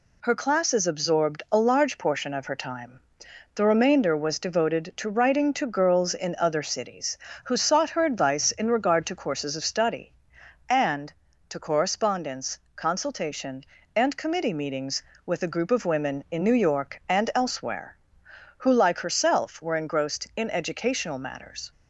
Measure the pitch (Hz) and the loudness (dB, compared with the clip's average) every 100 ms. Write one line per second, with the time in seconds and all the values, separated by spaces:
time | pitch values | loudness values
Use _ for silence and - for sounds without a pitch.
0 | _ _ - 233 269 302 339 233 175 151 | _ _ -2 0 2 2 2 0 0 -2
1 | 147 156 151 151 - 214 233 262 294 - | 2 4 2 -2 0 4 4 4 2 0
2 | 160 139 147 139 131 139 135 123 120 127 | -2 -2 -4 -6 -6 -6 -6 -8 -12 -18
3 | _ _ - - - - 208 220 254 294 | _ _ -20 -20 -10 0 4 6 6 6
4 | 190 156 156 151 190 170 160 160 156 - | 4 2 0 -2 -2 2 2 0 -2 -8
5 | 220 208 254 277 294 277 277 196 185 180 | -4 2 2 4 0 0 -2 2 4 4
6 | 180 - 180 170 170 156 143 - 120 92 | 2 -2 -4 0 0 0 -4 -8 -8 -10
7 | - - - - - 247 - 302 320 330 | -10 -10 -14 -18 -4 -2 2 2 2 0
8 | 330 208 143 147 - - 220 233 190 165 | 0 2 0 2 -2 -2 0 0 2 2
9 | 160 185 160 139 147 151 - - 226 160 | 0 -8 -6 -4 -6 -6 -4 0 0 -2
10 | - _ _ - - _ - 262 202 143 | -14 _ _ -20 -20 _ 0 2 2 0
11 | 147 _ _ _ _ 170 - 151 185 - | -8 _ _ _ _ -12 0 2 2 0
12 | 214 190 151 131 - - _ - 165 180 | 0 0 -6 -8 -10 -12 _ -4 -2 -2
13 | 285 - 160 - 139 131 - - _ 214 | -4 -6 -6 -6 -10 -12 -14 -20 _ 0
14 | 262 - 320 359 302 156 143 131 135 - | 0 0 -4 0 -2 -2 -4 -4 -6 -8
15 | _ - - 165 175 170 170 247 180 151 | _ -18 -6 -4 -2 -2 0 0 2 0
16 | 147 139 - 170 196 247 175 143 139 - | 0 -4 -6 0 2 4 4 2 -4 -12
17 | - 185 226 247 254 - 120 101 - - | 0 0 2 0 -2 -4 -6 -8 -10 -20
18 | _ _ - - - _ 262 247 185 175 | _ _ -20 -20 -20 _ 2 6 4 2
19 | 175 - 320 254 113 - 160 160 156 156 | -4 0 2 2 -2 -8 -4 -4 0 0
20 | 147 - - - 226 175 151 - 240 269 | 0 -4 -8 -6 -4 -4 -4 -4 -4 -2
21 | 180 131 131 - - - - _ | -4 -6 -8 -12 -14 -16 -16 _